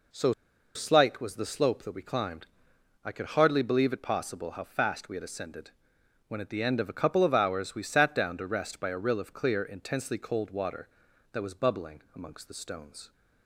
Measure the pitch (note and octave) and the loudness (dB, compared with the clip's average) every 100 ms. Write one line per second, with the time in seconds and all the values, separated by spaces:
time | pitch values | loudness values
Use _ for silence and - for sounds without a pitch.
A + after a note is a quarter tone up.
0 | _ - C3+ A2+ _ _ _ - - D#3 | _ 2 2 2 _ _ _ -12 6 6
1 | B2+ - A2+ F#2+ G#2 - C#3+ G#2+ - F#2+ | 6 0 -10 -6 -8 2 2 2 -8 -12
2 | - C3 G2 E2 - _ _ _ _ _ | -6 -4 -4 -8 -16 _ _ _ _ _
3 | G#2+ - G2+ - D#3 C#3+ A#2 B2+ C3 - | -12 -8 -2 4 6 6 2 4 4 0
4 | - G2+ - F2+ E2+ G2 F#2 - A2+ F2+ | -2 -2 -4 -8 -8 -8 -4 0 0 0
5 | - F#2 F2 - E2+ D#2 - _ _ _ | -8 -8 -8 -10 -10 -12 -16 _ _ _
6 | _ _ _ G#2+ G2 G#2+ A#2+ B2 G2 - | _ _ _ -8 -6 -2 0 0 -2 2
7 | D#3 F#3 F3+ B2+ G2 F#2+ F#2+ A2+ G2 D3 | 2 4 4 6 4 0 -4 -8 0 4
8 | D3 - F2+ F2 F#2 G#2 - - G2 F#2 | 4 2 -2 -4 -4 -4 -4 -6 -6 -2
9 | A2 A2 F#2 - C3+ G2+ G2 G2 - C3+ | 0 0 -4 -2 0 0 -2 -10 -6 -6
10 | - A2+ - A2+ G#2 G2 F#2+ - - _ | -4 -8 -2 -2 -2 -2 -4 -4 -14 _
11 | _ _ _ A#2+ G2+ F#2 C3 G2 D#2+ D#2 | _ _ _ -6 -6 0 0 0 -10 -14
12 | _ - D#2+ D#2 - - - F2 D2 - | _ -14 -14 -14 -16 -14 -10 -12 -12 -18
13 | - _ _ _ | -20 _ _ _